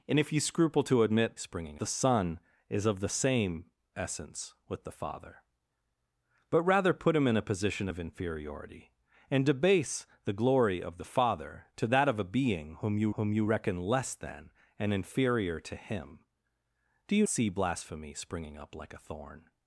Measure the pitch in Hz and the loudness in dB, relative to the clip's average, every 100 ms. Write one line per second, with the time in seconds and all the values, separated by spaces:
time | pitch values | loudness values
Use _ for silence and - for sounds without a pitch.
0 | - 139 151 151 - - 165 147 135 127 | 2 2 2 0 0 2 4 4 4 4
1 | 107 110 113 - - 90 78 76 107 - | 6 4 2 -2 -10 -8 -10 -6 -6 0
2 | 135 120 87 85 _ _ _ 107 107 98 | 2 2 0 -4 _ _ _ 0 0 0
3 | 98 - 135 127 98 82 - _ _ - | -4 0 0 2 0 -4 -10 _ _ -8
4 | 92 - - - - _ _ - - - | -8 -8 -12 -14 -16 _ _ -10 -10 -8
5 | 76 73 - - _ _ _ _ _ _ | -8 -8 -16 -20 _ _ _ _ _ _
6 | _ _ _ _ _ 156 175 196 185 156 | _ _ _ _ _ 2 4 4 4 4
7 | 170 156 135 110 - 95 101 - 95 87 | 2 4 4 4 0 -2 0 -2 -4 -4
8 | 82 - 85 78 73 73 - 85 - _ | -8 -6 -6 -6 -8 -12 -14 -18 -20 _
9 | _ _ _ 135 135 131 175 196 127 - | _ _ _ 2 2 4 4 4 2 -8
10 | - _ - 101 123 135 113 90 85 87 | -12 _ -6 0 4 4 4 0 -6 -10
11 | - - 120 92 73 - - - 117 131 | -4 0 2 0 -8 -14 -20 -6 2 4
12 | 139 110 90 120 135 87 76 80 110 104 | 4 0 -2 0 2 0 -4 -4 -2 2
13 | 107 107 104 107 107 107 - 90 90 127 | 0 0 0 0 0 0 0 -2 0 -2
14 | - - - 73 78 _ _ _ 104 98 | -2 -10 -12 -12 -16 _ _ _ -2 -2
15 | 90 - 127 120 92 80 - 82 - 104 | -2 0 2 2 -2 -4 -8 -14 -8 -8
16 | 69 71 _ _ _ _ _ _ _ _ | -8 -18 _ _ _ _ _ _ _ _
17 | - 208 208 - 110 92 90 82 - 78 | 0 2 2 2 0 0 -2 -2 -8 -12
18 | 76 76 - 87 76 73 73 78 78 - | -12 -14 -10 -10 -10 -14 -16 -14 -14 -16
19 | - 78 71 76 _ _ | -14 -12 -12 -18 _ _